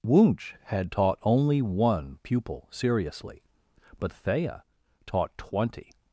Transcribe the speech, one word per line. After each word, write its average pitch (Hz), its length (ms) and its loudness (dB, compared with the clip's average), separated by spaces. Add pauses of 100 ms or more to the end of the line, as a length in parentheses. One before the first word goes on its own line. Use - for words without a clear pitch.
Wunsch 143 520 4 (100)
had 95 300 -4
taught 95 300 0
only 143 380 2
one 92 640 -2
pupil - 480 -6
seriously, - 720 -4 (560)
but 95 140 -6
Thea 131 500 -4 (440)
taught - 300 -4
twenty. - 540 -4 (220)